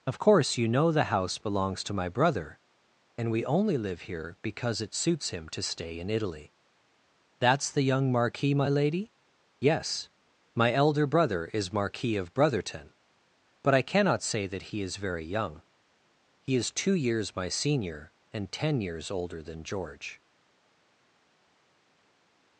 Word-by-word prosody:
Of 130 - -3
course 200 -13 +6
you 115 -2 +2
know 140 +9 +4
the 150 -2 +2
house 90 -1 +1
belongs 95 -3 -2
to - - -6
my 90 -2 -2
brother, 85 - +1 0.6
and 115 0 -1
we 115 +1 0
only 180 +4 +2
live 95 -7 -5
here 85 -3 -9
because 110 +1 -3
it 110 - -7
suits 170 -2 +1
him 85 -3 -9
to - - -7
stay 85 -1 -4
in 90 +4 -8
Italy." 95 -9 -4 0.9
"That's 130 +3 +4
the 145 - +1
young 135 0 +3
Marquis, 125 +4 +2
my 140 -1 +3
lady?" 150 +9 +1 0.5
"Yes; - - +1 0.5
my 115 0 +4
elder 150 +1 +4
brother 145 - +2
is 105 -4 -2
Marquis 105 +3 -1
of 90 -4 -4
Brotherton, - - 0 0.7
but 140 -1 +5
I 130 - +5
cannot 190 +1 +3
say 105 -4 -1
that 95 +2 -10
he 105 - -3
is 95 -2 -4
very 90 -5 -5
young. 95 -1 -4 0.8
He 135 - -1
is 120 -4 +1
two 195 0 +2
years 115 - -1
my 95 -1 -3
senior, 90 - -1 0.2
and 105 -3 -7
ten 150 -2 0
years 85 -6 -6
older 85 -2 -6
than 80 0 -13
George." - - -8
110 Hz, 155 wpm, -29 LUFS, 90-140 Hz, 0.9 s, course